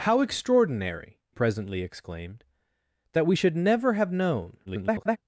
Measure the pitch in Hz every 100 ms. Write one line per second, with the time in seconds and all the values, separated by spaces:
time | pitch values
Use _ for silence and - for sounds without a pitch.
0 | 208 240 269 - - 247 214 113 92 82
1 | - _ _ - 117 104 98 92 90 -
2 | - 82 85 110 _ _ _ _ _ _
3 | _ 165 160 190 185 160 185 233 254 208
4 | 202 180 185 123 87 - 95 101 95 220
5 | - 226